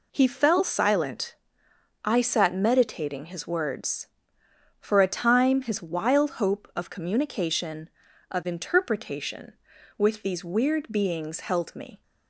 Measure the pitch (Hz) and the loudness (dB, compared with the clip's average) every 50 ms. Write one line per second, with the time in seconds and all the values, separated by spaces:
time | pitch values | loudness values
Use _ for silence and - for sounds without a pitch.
0 | _ _ _ - 262 254 - - - 294 339 370 381 - - - 175 202 214 185 | _ _ _ 4 4 4 4 2 4 4 4 4 2 0 -2 0 0 2 2 0
1 | 151 135 120 117 - - - _ _ _ _ _ _ _ _ _ _ _ _ _ | 0 -4 -6 -8 -10 -10 -10 _ _ _ _ _ _ _ _ _ _ _ _ _
2 | - 214 226 247 240 - - - 202 175 180 190 196 226 254 262 233 247 - - | -2 2 2 2 2 2 2 4 4 4 2 2 2 4 4 4 4 2 0 -8
3 | 151 143 139 135 151 165 185 165 - 170 170 165 156 147 123 - - - - - | -6 -6 -6 -8 -10 -10 -12 -12 -6 -4 -4 -2 -2 -4 -4 -6 -6 -8 -8 -8
4 | - _ _ _ _ _ _ _ _ _ _ _ _ _ _ _ - - 208 196 | -12 _ _ _ _ _ _ _ _ _ _ _ _ _ _ _ -4 2 4 4
5 | 190 190 - - - 233 240 247 254 262 262 269 254 - 202 - 180 160 165 175 | 4 4 2 0 2 4 4 6 4 4 2 0 0 -4 -6 -6 -6 -6 -4 -2
6 | 185 240 277 285 294 285 - - 226 190 196 202 - - _ 175 175 - - 196 | 0 2 4 4 2 2 0 -2 0 0 0 -2 -6 -8 _ -8 -8 -6 -8 -6
7 | 165 175 196 247 302 285 - - 175 160 - - 180 160 156 156 160 - _ _ | -4 0 0 0 0 -2 -2 -4 -2 -2 -2 -4 -4 -6 -8 -10 -12 -14 _ _
8 | _ _ _ _ _ _ - 180 165 180 175 170 - - - 370 370 - 220 214 | _ _ _ _ _ _ -6 -4 -2 -2 -4 -4 -4 2 2 2 2 2 -4 -4
9 | - - 147 147 - - - - - - - _ _ _ _ - - - _ - | -2 -8 -8 -8 -8 -10 -10 -12 -16 -18 -20 _ _ _ _ -20 -20 -20 _ 2
10 | 208 214 214 - - 196 180 170 - 170 175 220 254 294 311 311 294 - 208 208 | 2 2 2 0 -4 -4 -4 -4 -6 -2 0 0 2 2 0 -2 -4 -4 -2 0
11 | 202 185 170 160 156 151 165 - - - 190 175 170 - _ - - - - - | 0 0 -2 -4 -6 -6 -8 -10 -4 -2 -2 -2 -2 -4 _ -12 -12 -12 -16 -20
12 | _ _ _ _ _ | _ _ _ _ _